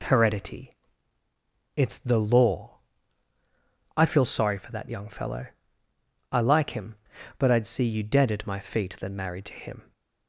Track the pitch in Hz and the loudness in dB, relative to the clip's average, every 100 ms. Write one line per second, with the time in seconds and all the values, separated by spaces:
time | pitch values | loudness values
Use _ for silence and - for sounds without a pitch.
0 | - 123 113 101 - - - _ _ _ | 2 4 4 2 -6 -12 -14 _ _ _
1 | _ _ _ _ _ _ _ - 131 - | _ _ _ _ _ _ _ -2 -2 -2
2 | 123 117 107 123 117 87 110 _ _ _ | 0 2 4 6 6 2 -10 _ _ _
3 | _ _ _ _ _ _ _ _ _ - | _ _ _ _ _ _ _ _ _ 2
4 | 160 143 127 - 107 101 - 113 110 107 | 4 4 2 2 0 -2 -6 -10 -8 -8
5 | 107 - 113 120 123 _ _ _ _ _ | -10 -8 -6 -6 -10 _ _ _ _ _
6 | _ _ _ 127 117 156 147 117 101 - | _ _ _ 0 4 2 2 -6 -10 -16
7 | _ - - - 131 120 110 - 120 110 | _ -20 -20 0 4 4 2 0 0 0
8 | 104 139 127 104 - 98 - 113 98 - | 2 2 2 0 -4 -8 -4 -4 -4 -6
9 | 107 98 95 90 101 - - - - _ | -8 -6 -6 -6 -10 -12 -14 -14 -18 _
10 | _ _ | _ _